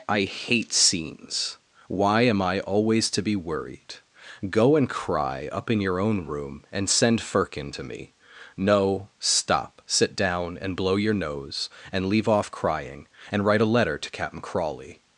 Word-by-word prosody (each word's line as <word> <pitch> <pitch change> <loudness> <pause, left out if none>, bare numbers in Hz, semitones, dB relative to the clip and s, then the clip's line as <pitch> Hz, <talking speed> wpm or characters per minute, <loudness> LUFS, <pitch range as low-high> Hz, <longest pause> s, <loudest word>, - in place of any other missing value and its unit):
I 105 0 +2
hate 110 +3 -1
scenes. 80 -5 +3 0.3
Why 100 +4 +2
am 120 -5 +4
I 95 +1 0
always 110 +3 +2
to - - 0
be 105 -1 -1
worried? 85 -4 -8 0.5
Go 115 +9 +5
and 135 -6 +3
cry - - -3
up - - -7
in 110 -3 +2
your 95 -2 -1
own 100 -3 -1
room, 70 -1 -9
and 95 -1 -3
send 115 -4 +5
Firkin 70 -4 -3
to - - -9
me - - -13 0.5
no, 95 0 +2
stop, - - +2
sit - - +2
down 90 -1 -1
and 95 -2 -7
blow 95 0 0
your 105 +1 +1
nose, 75 -8 -4 0.2
and 95 0 -2
leave 110 +3 +1
off 105 -3 +2
crying, 70 +3 -5 0.3
and 105 -1 0
write 105 +1 +4
a 115 - +5
letter 115 0 +2
to - - -8
Captain - - -7
Crawley." - - -6
100 Hz, 165 wpm, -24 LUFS, 90-110 Hz, 0.5 s, Go